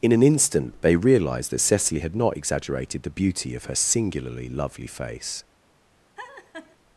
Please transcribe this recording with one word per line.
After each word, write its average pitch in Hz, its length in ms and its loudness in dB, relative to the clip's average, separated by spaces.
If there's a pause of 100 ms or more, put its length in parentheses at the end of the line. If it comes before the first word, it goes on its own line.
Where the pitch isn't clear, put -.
In 117 100 4
an 117 120 6
instant 131 580 2
they 82 140 6
realized 85 560 2
that 62 80 -4
Cecily 82 420 2
had 80 160 -6
not 117 220 0
exaggerated 71 640 -6
the - 60 -8
beauty 92 440 -2
of 60 120 -10
her 65 100 -8
singularly 64 720 -2
lovely 65 400 -6
face. - 560 -10 (1500)